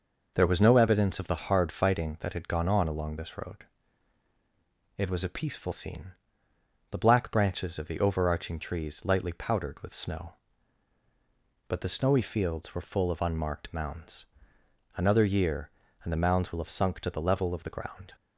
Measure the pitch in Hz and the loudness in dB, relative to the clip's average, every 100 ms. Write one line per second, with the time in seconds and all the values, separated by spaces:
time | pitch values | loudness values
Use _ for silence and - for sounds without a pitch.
0 | _ _ _ - 87 90 110 127 113 104 | _ _ _ 2 2 6 8 8 6 4
1 | 98 - 92 87 - 95 87 - 98 92 | 2 0 -4 -4 0 2 2 0 0 0
2 | 80 76 92 87 - 85 87 104 80 76 | -4 -6 -8 -8 -4 -2 2 2 0 -2
3 | 78 78 80 - - 98 - _ _ _ | -4 -6 -8 -10 -12 -14 -20 _ _ _
4 | _ _ _ _ _ _ _ _ _ - | _ _ _ _ _ _ _ _ _ -6
5 | 95 90 90 - 151 - 90 - - 85 | -2 -2 -2 -4 -6 -4 -6 -6 -6 -10
6 | 90 - _ _ _ _ _ _ _ 95 | -12 -18 _ _ _ _ _ _ _ 2
7 | 110 123 - 110 101 - 87 - - 82 | 6 6 4 2 2 0 -6 -6 -6 2
8 | 101 92 90 85 - 80 - 87 78 - | 2 4 2 2 -2 -8 -4 -4 -4 -4
9 | - 95 87 - - 107 76 - - - | 0 0 0 -6 -2 -2 -2 -10 -8 -4
10 | - 80 85 _ _ _ _ _ _ _ | -4 -6 -10 _ _ _ _ _ _ _
11 | _ _ _ _ _ _ _ 92 95 - | _ _ _ _ _ _ _ -4 0 0
12 | 135 139 - 110 90 82 - 90 - 101 | 4 2 2 -2 -2 -2 -6 -10 -4 -2
13 | 90 82 85 82 76 73 - 82 76 80 | 0 0 -2 -2 -4 -6 -8 -6 -6 -8
14 | - - - _ - _ _ _ _ - | -12 -14 -14 _ -20 _ _ _ _ 0
15 | 92 107 104 98 87 71 71 _ _ _ | 2 4 4 2 0 -2 -8 _ _ _
16 | 85 82 87 90 90 85 82 - 95 90 | -4 0 2 2 0 -4 -4 0 0 0
17 | - - 85 95 90 87 82 - - - | -6 -2 0 2 0 -4 -6 -10 -10 -12
18 | 92 - _ | -20 -20 _